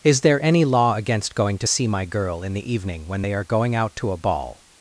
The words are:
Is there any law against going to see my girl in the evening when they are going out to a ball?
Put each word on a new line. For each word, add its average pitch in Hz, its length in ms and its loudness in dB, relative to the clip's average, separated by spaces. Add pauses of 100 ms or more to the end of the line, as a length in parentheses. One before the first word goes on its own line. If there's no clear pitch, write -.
Is 143 180 4
there 147 220 4
any 160 220 4
law 120 300 4
against 107 400 -2
going 101 240 0
to 110 80 -2
see 123 200 0
my 98 200 -2
girl 90 360 -4
in 95 120 -6
the 104 180 -6
evening 90 380 -6
when 98 140 -4
they 101 120 -2
are 101 120 -2
going 117 300 0
out 113 220 -4
to 110 140 -4
a 90 80 -4
ball? 69 440 -4 (180)